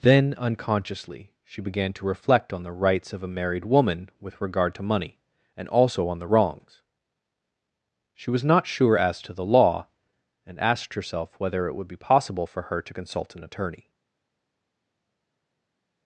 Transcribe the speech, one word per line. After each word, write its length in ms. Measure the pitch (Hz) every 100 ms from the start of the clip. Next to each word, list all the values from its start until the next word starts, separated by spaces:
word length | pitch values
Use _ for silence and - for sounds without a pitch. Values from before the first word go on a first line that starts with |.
Then 320 | 123 139 139 139
unconsciously, 920 | 120 113 - 104 98 98 - 69 - _
she 180 | _ -
began 320 | 98 98 95
to 120 | 95
reflect 480 | 98 92 - 123 -
on 100 | 92
the 80 | 87
rights 420 | 87 95 95 -
of 80 | 98
a 120 | 92
married 320 | 90 90 90
woman 440 | 101 139 120 85 95 _
with 220 | 98 -
regard 320 | 98 92 90
to 80 | 85
money, 360 | 98 104 - _ _ _ _
and 120 | - -
also 380 | 117 127 - 87
on 100 | 85
the 100 |
wrongs. 580 | 87 110 92 73 _ _ _ _ _ _ _ _ _ _ _ _ _ _ _
She 180 | _ -
was 140 | 123
not 220 | 143 170 -
sure 300 | - 123 107
as 240 | 90 85
to 100 | -
the 120 | 92
law, 420 | 92 123 98 85 - _ _ _ _ _ -
and 120 | 87
asked 340 | 110 117 -
herself 420 | - - 87 82 _
whether 300 | 95 92 87
it 80 |
would 120 | 73 92
be 100 | 90
possible 500 | - 139 - 92 85
for 160 | -
her 180 | - 87
to 120 | -
consult 440 | 87 90 87 82
an 80 | 85
attorney. 460 | 85 - 92 80 _ _ _ _ _ _ _ _ _ _ _ _ _ _ _ _ _ _ _ _ _ _